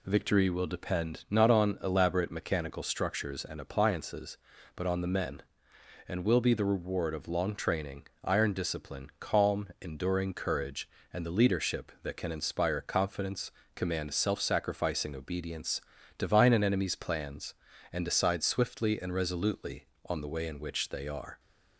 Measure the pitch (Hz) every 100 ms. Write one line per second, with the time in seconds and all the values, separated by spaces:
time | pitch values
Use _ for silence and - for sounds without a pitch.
0 | - 101 - 101 95 90 90 87 - 90
1 | 82 78 - 107 113 110 104 101 95 95
2 | 92 87 85 80 - 90 80 - - -
3 | 87 - 71 69 - 80 73 - 107 85
4 | - 76 76 - _ - - - 87 87
5 | 87 95 76 71 - _ _ - - -
6 | - 90 90 120 120 110 101 98 87 92
7 | 82 78 76 85 95 101 - 82 73 69
8 | - _ - 98 107 92 90 85 - 69
9 | 67 _ - 107 101 101 95 - 90 78
10 | 92 95 95 92 - 76 69 69 - -
11 | _ 90 85 92 123 85 - 73 - -
12 | 76 - 85 80 - - 85 73 - 95
13 | 98 - 95 98 - _ _ - 87 80
14 | 76 - - 101 - 90 - 87 82 76
15 | 78 67 69 87 82 80 78 - - -
16 | - - 90 107 123 117 101 98 95 -
17 | - 80 73 71 - - _ - - 90
18 | 85 - 90 87 - - 123 - 110 110
19 | 90 90 90 87 104 - 85 71 _ _
20 | - 85 73 80 82 76 76 - - 69
21 | 71 71 - 64 _ _ _